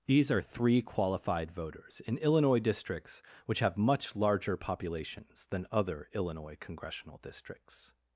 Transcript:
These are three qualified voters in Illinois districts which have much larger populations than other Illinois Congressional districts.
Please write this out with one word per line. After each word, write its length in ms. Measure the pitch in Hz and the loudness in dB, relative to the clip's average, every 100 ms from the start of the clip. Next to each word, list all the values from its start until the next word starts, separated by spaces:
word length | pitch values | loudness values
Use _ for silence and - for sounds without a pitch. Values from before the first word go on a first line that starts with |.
| - | 4
These 240 | 139 135 | 4 6
are 100 | 120 | 2
three 400 | - - 120 123 | 0 2 4 4
qualified 680 | 117 - 95 95 - 85 82 | 2 0 2 2 0 -2 -2
voters 500 | 85 80 - - - - | -6 -8 -8 -14 -10 -4
in 100 | 120 | 0
Illinois 420 | 151 156 143 120 | 4 4 6 4
districts 640 | 110 101 - 85 - - - - | 2 -2 -4 -8 -8 -16 -18 -14
which 140 | - 110 | -6 0
have 180 | 107 95 | 0 2
much 380 | 113 139 - | 2 2 -2
larger 420 | 101 104 101 - 90 | 0 2 2 0 -4
populations 880 | - 90 87 82 78 - - - | -4 -4 -4 -6 -6 -12 -16 -16
than 220 | - 95 90 | -6 -6 0
other 380 | 110 90 76 - | 0 0 -4 -6
Illinois 460 | 107 90 80 78 76 | -4 -4 -4 -10 -14
Congressional 600 | - 82 80 - 78 - | -12 -10 -10 -10 -14 -14
districts. 720 | - - - - _ - - _ _ | -14 -14 -16 -16 _ -20 -20 _ _